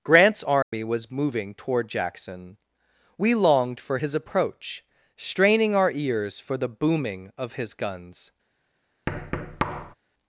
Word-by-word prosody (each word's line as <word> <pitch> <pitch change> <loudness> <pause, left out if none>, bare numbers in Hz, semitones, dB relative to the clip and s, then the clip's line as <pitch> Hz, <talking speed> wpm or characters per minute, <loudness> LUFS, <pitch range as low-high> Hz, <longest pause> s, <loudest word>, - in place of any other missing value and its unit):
Grant's 190 +7 +8
army 135 -6 +1
was 115 +1 -4
moving 120 -8 -3
toward 120 0 -2
Jackson. 90 +1 -5 0.6
We 215 +6 +3
longed 135 - +4
for 135 - -3
his 145 +2 -1
approach, 155 0 -3 0.3
straining 210 +2 +4
our 190 -1 +5
ears 115 -9 -2
for 135 -1 -5
the 125 - -2
booming 115 -7 -2
of 125 -2 -6
his 120 -7 -4
guns. 90 -3 -8
130 Hz, 115 wpm, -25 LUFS, 110-155 Hz, 0.6 s, Grant's